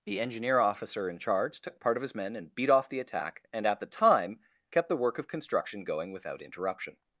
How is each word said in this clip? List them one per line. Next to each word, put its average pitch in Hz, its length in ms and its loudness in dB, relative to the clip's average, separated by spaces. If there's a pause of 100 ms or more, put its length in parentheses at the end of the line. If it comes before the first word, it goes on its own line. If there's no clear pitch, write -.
The 202 120 -4
engineer 120 380 0
officer 104 540 2
in 87 80 -10
charge 107 420 0
took - 180 -12
part 117 160 2
of 120 60 -4
his 131 140 -8
men 104 200 -6
and 87 200 -12
beat 131 160 2
off 135 180 6
the 135 100 -4
attack 85 440 -6 (100)
and 107 140 0
at 104 120 2
the 101 60 -6
time 117 540 4 (320)
kept 165 180 0
the 170 80 2
work 120 220 0
of 139 80 -10
construction 104 560 -4
going 85 280 -4
without 82 300 -10
interruption. 90 560 -6 (240)